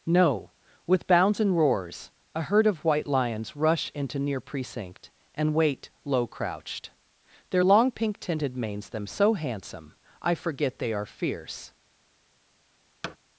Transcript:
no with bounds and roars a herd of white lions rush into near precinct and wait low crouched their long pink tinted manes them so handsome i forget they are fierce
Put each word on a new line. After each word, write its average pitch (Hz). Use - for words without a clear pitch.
no 160
with 180
bounds 185
and 202
roars 117
a 165
herd 202
of 196
white 151
lions 120
rush 156
into 143
near 139
precinct 117
and 151
wait 151
low 131
crouched -
their 180
long 208
pink 214
tinted 151
manes 107
them 104
so 214
handsome 107
i 175
forget 147
they 117
are 104
fierce -